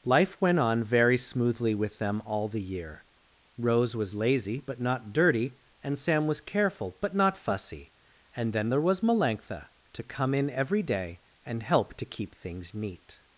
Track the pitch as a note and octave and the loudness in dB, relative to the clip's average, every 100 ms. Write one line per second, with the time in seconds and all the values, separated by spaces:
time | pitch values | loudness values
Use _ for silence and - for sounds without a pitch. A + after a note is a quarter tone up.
0 | B2 C3 F#3+ - F#3 F3 A#2 A2+ G#2+ A#2+ | 4 4 4 2 2 4 4 2 2 4
1 | A#2+ B2 - B2+ A#2+ A#2 A#2 G#2 G#2 - | 6 4 0 0 0 2 0 0 -2 -2
2 | G#2 G#2 A2 G#2+ G#2+ A2 F#2+ F#2 D#2+ D2+ | -2 -2 -4 -4 -2 -6 -6 -8 -8 -14
3 | _ _ _ _ _ - A#2 A#2 A#2+ A#2 | _ _ _ _ _ -4 2 2 2 -2
4 | G2+ G#2 A2+ C3+ G2 B2 - A#2+ B2 B2+ | -4 -2 0 0 0 -6 -6 -4 -2 -2
5 | A2 G#2+ F3 A#2+ C3 - _ _ C3 C#3+ | -2 2 4 4 -2 -6 _ _ -6 -4
6 | - D#3 D#3 D3 - G3+ G3+ - F#2+ - | 0 2 2 -2 -4 0 0 -2 -10 -4
7 | G3+ G3 F#3+ F#3 - G2 - D2 C#2 _ | -4 2 0 0 -4 -4 -6 -12 -16 _
8 | _ _ _ - A#2 A2 G#2+ C3+ E3 F#3+ | _ _ _ -4 -2 0 0 2 2 2
9 | A3+ A#3 C#3 G#2+ - E2+ - _ _ - | 2 2 2 -2 -8 -12 -12 _ _ -14
10 | - - C3 C#3 C#3+ C3 C3+ G#3 D#3+ G2+ | -12 -2 0 2 0 -2 -2 -2 0 -2
11 | F2 E2+ _ _ - A#2 A2 D#3+ G2 - | -4 -10 _ _ -8 -8 2 2 2 -8
12 | - - G2+ - F#2 F2 F2 G#2+ G#2 F2 | -10 -8 -8 -8 -10 -10 -10 -8 -8 -8
13 | - - _ | -18 -20 _